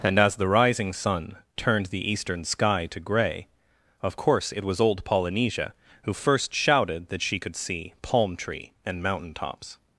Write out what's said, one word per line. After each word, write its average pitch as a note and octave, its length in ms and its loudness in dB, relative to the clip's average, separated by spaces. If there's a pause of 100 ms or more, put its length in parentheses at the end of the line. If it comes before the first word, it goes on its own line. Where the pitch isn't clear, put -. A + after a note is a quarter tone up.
And G2 140 4
as G#2 180 6
the F#2+ 120 0
rising G#2+ 460 4
sun F2+ 440 -2 (180)
turned G#2+ 320 0
the F#2+ 220 -4
eastern F2+ 340 -4
sky G2 440 0
to - 120 -10
gray, F#2+ 480 -2 (540)
of F#2+ 140 -2
course - 360 2
it G2+ 120 -6
was F#2+ 160 -2
old A2 240 4
Polynesia F#2+ 720 0 (300)
who G#2 100 -2
first - 400 0
shouted F2+ 560 2
that F#2 120 -6
she - 180 -2
could F2 160 -8
see E2 460 -6
palm G#2 360 0
tree - 360 -10 (140)
and F#2 160 -4
mountain F2 320 -2
tops. - 440 -10 (200)